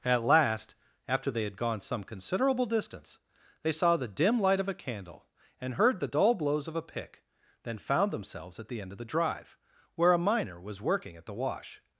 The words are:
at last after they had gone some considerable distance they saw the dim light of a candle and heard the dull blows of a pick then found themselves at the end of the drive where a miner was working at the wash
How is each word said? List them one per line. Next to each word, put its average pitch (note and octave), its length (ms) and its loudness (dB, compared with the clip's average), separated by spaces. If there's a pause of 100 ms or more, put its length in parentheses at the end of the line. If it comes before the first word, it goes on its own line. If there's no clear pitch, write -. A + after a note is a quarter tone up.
at B2 200 4
last B2 520 4 (340)
after C3 220 0
they A2+ 140 0
had G2 120 -4
gone A#2 240 0
some G#2+ 240 -4
considerable A3 640 0
distance G3+ 520 -6 (440)
they D#3 100 0
saw E3+ 240 4
the C3 120 -2
dim F#3 300 2
light F#3+ 220 2
of F#3+ 80 -2
a F#3 60 -4
candle G2+ 520 -10 (340)
and B2+ 140 -4
heard G#3 240 4
the C#3+ 80 -2
dull E3 300 4
blows D3+ 340 0
of D#3 80 -8
a E3 60 -2
pick - 420 -10 (380)
then A2+ 160 -6
found E3+ 340 0
themselves F#2+ 480 -8
at G#2+ 80 -10
the A2+ 140 -6
end F#2+ 100 -8
of G2 60 -12
the A#2 80 -8
drive D3+ 500 -4 (380)
where E3+ 180 6
a F3 60 6
miner E3+ 420 0
was F#2+ 220 -8
working A#2 340 -4
at E2 100 -16
the G#2 80 -8
wash A#2 480 -6 (180)